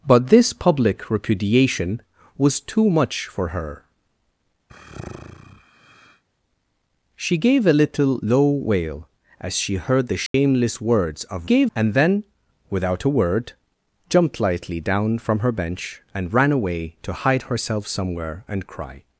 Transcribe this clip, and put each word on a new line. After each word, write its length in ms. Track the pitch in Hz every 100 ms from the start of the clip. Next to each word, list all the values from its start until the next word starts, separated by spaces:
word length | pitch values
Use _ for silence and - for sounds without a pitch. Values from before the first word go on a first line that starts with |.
But 220 | - 123 127
this 240 | 226 240
public 600 | - - 143 110 92 -
repudiation 880 | 107 - 104 101 123 131 - 87 113 _ _ _ -
was 220 | 139 -
too 300 | - 220 220
much 380 | 160 127 - -
for 220 | - 87
her. 360 | 87 76 73 _ _ _ _ _ _ _ _ _ - - - - - - - - - _ _ _ - _ _ _ _ _ _ _ _ _ _ _ _
She 220 | - 170
gave 280 | 226 269 196
a 80 |
little 460 | 147 151 - 139 127
low 280 | 104 127 143
wail 580 | 143 - 98 80 73 - _ _ _
as 160 | 90 -
she 200 | - 95
heard 320 | - 131 123
the 100 | 92
shameless 640 | - 135 139 131 120 -
words 420 | 110 113 82 76 -
of 240 | 92
gave, 280 | 85 247 262
and 180 | 113 110
then, 320 | 113 160 202 - _ _ _ _
without 360 | 95 90 92
a 40 | 139
word, 440 | 143 87 101 123 - _ _ _ _ _
jumped 320 | 175 170 -
lightly 400 | 101 87 - 87
down 380 | 80 98 107 113
from 200 | - 107
her 120 | 120
bench 500 | 110 85 90 - - _
and 200 | 98 90
ran 180 | 113 139
away 460 | 143 95 85 82 _
to 100 | -
hide 300 | 95 135 131
herself 440 | - 117 - 107 98
somewhere 580 | - 92 85 80 82 -
and 200 | 101 -
cry. 360 | - 69 67 _